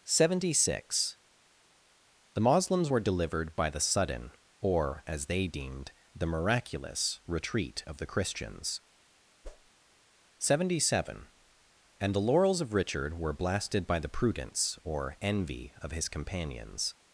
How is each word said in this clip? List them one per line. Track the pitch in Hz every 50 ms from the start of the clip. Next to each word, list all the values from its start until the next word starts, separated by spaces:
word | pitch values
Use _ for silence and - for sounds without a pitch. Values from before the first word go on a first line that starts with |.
| _
Seventy | - - - 160 165 185 185 185 180 143 - - - 71 - -
six | - - - - - - - _ _ _ _ _ _ _ _ _ _ _ _ _ _ _ _ _ _ _ _ _ _ _
The | -
Moslems | 107 123 143 185 180 - 190 180 170
were | 143 135 120
delivered | 98 104 92 87 85 78 80 80 82 80 -
by | - 80 78
the | 76 76
sudden, | - - - 101 92 71 64 60 60 - - _ _ _ _ _
or, | - 98 92 82 76 69 67 71 - -
as | 80 73 71
they | - 87 92 95 87
deemed, | - 73 67 65 65 67 67 - - _ _ _ _
the | - 87
miraculous, | 82 82 80 85 101 117 120 - - - 73 67 80 - - - - - - _
retreat | - 85 80 - - - 117 90 69 - - -
of | - 76
the | - 82
Christians; | - - 107 92 - - - 113 107 98 85 - - - - _ _ _ _ _ _ _ _ _ _ _ _ _ - - - _ _ _ _ _ _ _ _ _ _ _ _ _ _ _
seventy | _ - - 139 151 185 185 180 156 - -
seven | - 95 82 - - 52 - - - _ _ _ _ _ _ _ _ _ _ _ _ _
and | 101 101 98
the | 101
laurels | 101 113 135 175 190 190 190 170
of | 165 113 107
Richard | 98 87 - - 76 69 76 80
were | 85 82 78
blasted | 73 - 90 90 95 101 - - - 101 87
by | - 87 85
the | 78 82
prudence, | - - 123 117 - - 64 - - - - - - - -
or | 87 78 71 67 67 - -
envy, | 101 101 104 101 92 73 67 60 64 65 - -
of | - 78 78
his | 80 78 -
companions. | - 76 73 - - 90 82 73 64 58 55 52 50 - - - - _ _ _